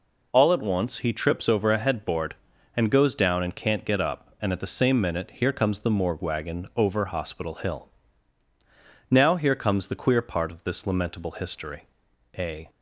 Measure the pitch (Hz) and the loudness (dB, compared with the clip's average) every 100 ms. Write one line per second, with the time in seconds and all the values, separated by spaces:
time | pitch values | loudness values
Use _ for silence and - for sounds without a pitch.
0 | _ _ _ 127 151 175 107 90 113 - | _ _ _ 4 6 4 0 0 0 -2
1 | 120 107 143 - - 107 107 107 123 117 | -4 0 0 2 2 2 2 2 0 -2
2 | - 82 80 - _ _ _ - 110 135 | -2 -2 -2 -8 _ _ _ -2 4 4
3 | 143 - 92 90 90 - 110 107 - 101 | 4 2 2 2 -2 -2 -2 -2 -2 0
4 | 80 67 _ _ 101 92 92 - 127 131 | 0 -4 _ _ -4 -2 -2 0 2 2
5 | 92 85 95 - 127 135 107 101 117 104 | 0 -2 -6 -2 -2 0 -2 0 0 0
6 | 90 78 85 78 80 85 92 - 101 101 | 0 -2 -4 -4 -4 -8 -6 0 0 0
7 | 98 82 76 - 82 78 95 76 - _ | -4 -4 -6 -8 -10 -6 -6 -6 -12 _
8 | _ _ _ _ _ _ _ _ - - | _ _ _ _ _ _ _ _ -20 -20
9 | _ 127 147 180 147 131 110 98 - - | _ 4 4 2 0 0 0 0 -2 -2
10 | - 120 - 87 82 82 - 85 101 92 | 2 2 0 -4 -4 -4 -6 -4 -2 -2
11 | 87 - 80 - 90 - 78 71 _ _ | -2 -6 -10 -8 -8 -8 -10 -14 _ _
12 | _ _ _ - 87 78 80 _ | _ _ _ -8 -8 -8 -16 _